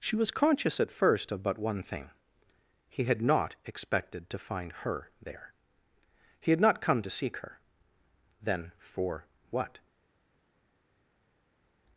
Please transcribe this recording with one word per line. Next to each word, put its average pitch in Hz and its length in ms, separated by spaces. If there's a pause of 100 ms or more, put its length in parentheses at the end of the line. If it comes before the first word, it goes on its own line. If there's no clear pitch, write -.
She - 140
was 220 160
conscious - 480
at 117 100
first - 420
of 98 120
but 98 160
one 104 240
thing 76 260 (800)
he - 140
had 117 180
not 117 340 (100)
expected - 640
to 98 80
find 90 340
her - 380 (100)
there. - 320 (840)
He - 100
had 160 100
not 208 220
come 123 220
to 95 60
seek - 280
her. - 240 (800)
Then, 90 380
for 92 480 (240)
what? - 300 (2250)